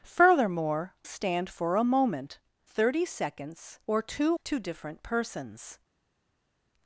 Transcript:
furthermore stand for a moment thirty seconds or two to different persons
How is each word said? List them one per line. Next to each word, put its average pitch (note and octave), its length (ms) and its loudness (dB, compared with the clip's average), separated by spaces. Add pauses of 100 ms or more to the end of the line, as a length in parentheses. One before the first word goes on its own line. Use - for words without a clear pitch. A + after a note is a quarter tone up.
furthermore F3+ 1000 4
stand F3+ 440 -2
for F3 280 -2
a A#3 80 4
moment A#3+ 560 2 (240)
thirty C4 400 0
seconds - 800 -8
or A3 160 0
two D#4 400 0
to - 160 -4
different D#3+ 460 -8
persons D3 760 -6 (1080)